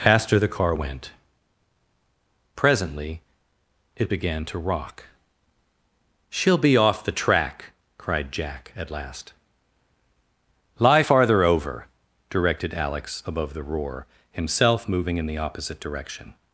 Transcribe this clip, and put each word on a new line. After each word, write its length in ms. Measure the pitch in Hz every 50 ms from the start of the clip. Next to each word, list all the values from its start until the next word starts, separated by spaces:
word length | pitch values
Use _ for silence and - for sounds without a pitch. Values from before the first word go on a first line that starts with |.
| -
Faster 360 | 110 107 110 - - 110 104
the 80 | 104
car 260 | 101 - - 95 85
went. 400 | 82 76 73 69 69 65 - - - _ _ _ _ _ _ _ _ _ _ _ _ _ _ _ _ _ _ _ _ _ _ _ _ _ _ _ _
Presently 680 | - - 143 139 98 92 80 73 73 76 78 82 82 _ _ _ _ _ _ _ _ _ _ _ _ _ _ _
it 120 | - 117
began 380 | - 101 87 92 87 80 78 78
to 140 | - - 90
rock. 480 | 82 92 90 78 67 - - - - - _ _ _ _ _ _ _ _ _ _ _ _ _ _ _ _ _ _ _ _ _ _ _ _
"She'll 260 | - - - 185 180
be 220 | 156 151 147 131
off 260 | 117 107 107 104 - -
the 80 | -
track!" 600 | - - - - 98 85 78 - - - - - _ _ _ _ _
cried 340 | - - - 85 78 71 67
Jack 400 | - - 80 71 71 - _ - _
at 160 | - 85 78
last. 420 | 78 73 71 67 64 - - - _ _ _ _ _ _ _ _ _ _ _ _ _ _ _ _ _ _ _ _ _ _ _ _ _ _ _ _ _
"Lie 240 | - 117 123 147 156
farther 460 | 151 - 143 131 127 110 110 98 90
over!" 420 | 85 87 80 76 71 62 57 - _ _ _ _ _ _ _ _ _
directed 460 | - 95 87 87 80 - 92 82 85
Alex 480 | 85 76 71 71 73 - - - - _
above 280 | - 78 82 78 73
the 100 | 71 78
roar, 460 | 71 71 78 78 73 69 64 67 - _ _ _ _ _
himself 560 | _ - 82 85 - - 127 117 117 110 - -
moving 280 | 95 90 85 90 87
in 100 | 87 80
the 120 | 78 78 78
opposite 400 | 78 78 - - 78 - 80 -
direction. 560 | - 76 73 71 73 - - - 76 73 - _ _ _